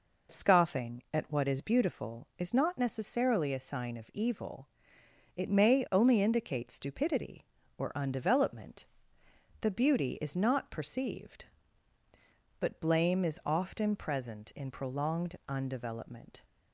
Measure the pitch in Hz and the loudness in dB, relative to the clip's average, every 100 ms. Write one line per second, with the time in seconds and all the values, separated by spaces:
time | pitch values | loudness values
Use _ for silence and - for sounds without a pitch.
0 | _ _ - - - 180 170 135 117 120 | _ _ -8 -2 6 6 6 -2 -6 -10
1 | _ 160 - 147 139 135 - 240 202 - | _ -4 0 0 0 -2 2 2 2 -2
2 | 113 117 - _ 175 240 330 359 247 - | -8 -8 -16 _ -2 2 0 0 -2 -2
3 | 208 240 254 220 143 135 - 127 120 117 | -2 0 2 2 0 -2 -4 -4 -4 -6
4 | 110 - 233 226 101 - 135 _ _ - | -8 -2 -2 -2 -6 -10 -14 _ _ -20
5 | _ _ _ - 190 196 214 269 - 190 | _ _ _ -8 2 4 6 6 4 4
6 | 247 226 208 233 - 127 - - 143 - | 6 6 4 2 0 -4 -4 -6 -6 -2
7 | 320 285 67 - _ _ _ - 139 - | 0 0 -4 -12 _ _ _ -6 -4 -2
8 | 139 131 156 269 254 117 113 - - _ | -2 0 2 4 2 -2 -14 -14 -16 _
9 | _ _ - - _ - 220 185 269 254 | _ _ -20 -20 _ -4 -4 2 2 4
10 | 131 131 147 175 214 269 - - 143 - | 0 -2 -4 0 2 2 -2 -8 -4 -4
11 | 262 - - - - _ _ _ _ _ | -4 -6 -10 -18 -20 _ _ _ _ _
12 | _ - _ _ _ _ - - 160 160 | _ -20 _ _ _ _ -4 -2 0 2
13 | 170 185 175 156 - 160 185 - 214 208 | 4 2 0 -2 0 0 -2 -2 -2 -2
14 | - 139 120 107 107 - 135 - 131 135 | -2 -4 -4 -8 -10 -8 -8 -6 -6 -2
15 | 151 165 175 - - 135 135 127 117 113 | -2 0 -4 -6 -6 -4 -2 -4 -6 -6
16 | - 117 - - _ _ _ | -8 -12 -12 -18 _ _ _